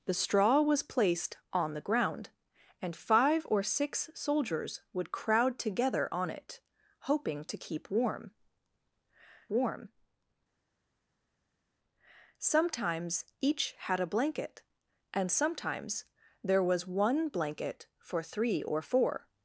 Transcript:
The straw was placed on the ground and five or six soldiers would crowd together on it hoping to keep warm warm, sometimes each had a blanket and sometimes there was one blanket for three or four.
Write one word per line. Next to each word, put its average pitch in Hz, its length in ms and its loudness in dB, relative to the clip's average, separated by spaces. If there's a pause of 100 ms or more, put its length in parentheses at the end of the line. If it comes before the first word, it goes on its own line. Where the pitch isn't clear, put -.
The 180 100 0
straw 220 460 4
was 294 200 4
placed - 560 0 (160)
on 156 200 0
the 151 140 -6
ground 202 420 0 (520)
and 175 140 -4
five 285 540 4
or 208 120 2
six - 540 -4
soldiers 262 640 -2 (120)
would 185 180 -4
crowd 247 480 2
together 202 520 0
on 180 180 -2
it - 300 -10 (460)
hoping 170 380 0
to - 140 -8
keep - 320 -8
warm 208 420 -2 (1160)
warm, 220 400 -2 (2500)
sometimes 190 880 0 (160)
each - 380 0
had 185 220 -2
a 185 60 0
blanket 233 560 -4 (500)
and 190 200 0
sometimes - 720 -4 (400)
there 190 180 4
was 180 240 2
one 220 420 0
blanket 151 600 -4 (100)
for - 240 -4
three 208 400 -2
or 156 200 -2
four. - 460 0 (160)